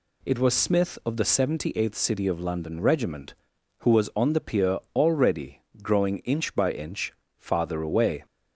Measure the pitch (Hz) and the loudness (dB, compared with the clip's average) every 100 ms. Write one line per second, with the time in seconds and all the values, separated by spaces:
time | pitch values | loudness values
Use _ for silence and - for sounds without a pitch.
0 | _ _ - 135 127 - - 175 180 - | _ _ -4 0 2 2 2 2 0 -4
1 | - 113 101 - 131 156 - - 110 - | -6 -2 0 2 0 0 -2 -2 -2 -2
2 | - 101 95 85 87 87 80 80 107 156 | -2 0 0 0 -2 -4 -4 -2 0 0
3 | 107 73 69 - _ _ _ _ 120 113 | -2 -6 -12 -20 _ _ _ _ 4 4
4 | 107 104 127 156 - 107 92 95 _ 123 | 4 0 0 0 -2 0 0 0 _ 0
5 | 160 156 117 80 67 - _ - 101 104 | 0 4 2 2 -8 -14 _ -14 0 2
6 | 98 98 - 147 - - 92 - 76 101 | 2 -2 -2 -4 -2 0 0 -2 -8 -8
7 | - _ _ _ - 85 82 80 80 98 | -10 _ _ _ -2 -2 0 -4 0 2
8 | 113 73 - _ _ | 2 -2 -12 _ _